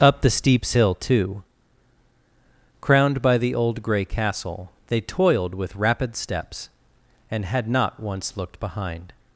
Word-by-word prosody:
Up 140 0 +7
the 130 - +6
steeps 125 +1 +3
hill 115 -6 +5
too, 100 -1 0 1.4
crowned 140 -1 +4
by 125 -2 +5
the 125 +1 -1
old 115 -1 0
grey 105 -2 0
castle, 100 -5 -5 0.2
they 115 -1 +1
toiled 110 - +1
with 95 0 -6
rapid 115 +3 0
steps, - - -6 0.6
and 110 -3 -4
had 125 +2 -2
not 130 +2 0
once 100 -3 -6
looked 90 -1 -8
behind. 90 -5 -8
110 Hz, 140 wpm, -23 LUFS, 95-125 Hz, 1.4 s, Up